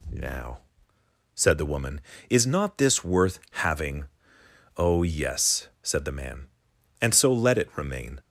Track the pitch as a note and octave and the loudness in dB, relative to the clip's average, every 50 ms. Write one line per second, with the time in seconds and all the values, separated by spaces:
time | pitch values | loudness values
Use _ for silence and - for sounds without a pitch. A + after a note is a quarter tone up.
0 | - - - C2+ C2 B1+ B1+ B1+ A#1+ A#1+ B1+ - _ _ _ _ _ _ _ _ | -10 -10 -8 -8 -8 -8 -8 -8 -10 -12 -14 -14 _ _ _ _ _ _ _ _
1 | _ _ _ _ _ _ _ - - - D#2+ D2 D#2 D2 D2 C#2 C2+ C2+ C#2+ C#2 | _ _ _ _ _ _ _ 2 2 2 4 2 0 -4 -4 -4 -4 -6 -8 -12
2 | - - - - - _ A#2 B2 A#2 B2+ D3+ F#3+ G#3 G3 _ - C#3 C3 - - | -14 -16 -20 -20 -4 _ 2 2 4 4 2 0 0 -2 _ 2 2 2 2 0
3 | - E2+ F2+ F#2 F#2 F#2 F#2 - - _ - - - E2+ D#2 D#2 D#2 C#2+ C#2 C#2+ | -2 2 4 4 4 2 0 -6 -18 _ -8 -4 -2 -2 -2 -2 -4 -6 -6 -8
4 | C#2+ - _ _ _ _ _ - - - - _ _ _ _ - F2 F2 E2+ E2+ | -10 -12 _ _ _ _ _ -20 -20 -20 -20 _ _ _ _ 0 2 2 4 4
5 | F2 E2+ D#2+ D2+ C#2 C2 C2 - - - - - - - _ _ _ - - E2 | 2 0 0 -2 -4 -4 -2 -2 0 0 0 -2 -6 -12 _ _ _ -4 -4 -4
6 | D2 C#2+ C#2 C#2 C2+ B1+ B1 B1 C#2 - _ _ _ _ _ _ _ _ _ _ | -4 -6 -8 -8 -10 -10 -12 -14 -16 -20 _ _ _ _ _ _ _ _ _ _
7 | A#2 A#2 A2 - - C3 B2+ A#2 A#2 B2 B2 A2+ - - - - D2 C#2+ C2 B1+ | 0 4 4 4 4 4 2 4 4 4 4 2 0 -4 -6 -8 -8 -6 -8 -8
8 | A#1+ A1+ B1+ B1+ _ _ | -10 -12 -14 -16 _ _